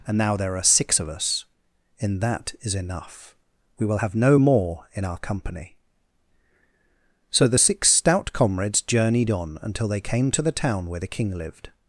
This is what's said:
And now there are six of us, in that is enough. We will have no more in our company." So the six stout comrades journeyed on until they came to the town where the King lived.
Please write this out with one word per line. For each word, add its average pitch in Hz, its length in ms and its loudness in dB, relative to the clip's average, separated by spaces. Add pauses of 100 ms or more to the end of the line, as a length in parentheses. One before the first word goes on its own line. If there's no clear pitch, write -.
And 107 100 0
now 107 180 2
there 95 220 -4
are 92 60 -6
six - 360 2
of 82 80 -4
us, - 380 -6 (540)
in 101 200 -2
that 113 420 -4
is 98 140 -4
enough. 90 600 -10 (420)
We 110 80 0
will 104 140 0
have 101 180 -2
no 131 240 6
more 113 560 2
in 98 120 -4
our 87 140 -6
company." - 580 -8 (1500)
So - 160 4
the 120 120 4
six - 340 2
stout 180 420 2
comrades 104 480 0
journeyed 113 500 2
on 82 300 -4
until 107 260 -4
they 101 140 -2
came 127 320 0
to 160 100 -2
the 160 80 0
town 101 360 -2
where 85 120 -6
the 92 80 -6
King 107 240 -4
lived. 82 400 -10 (180)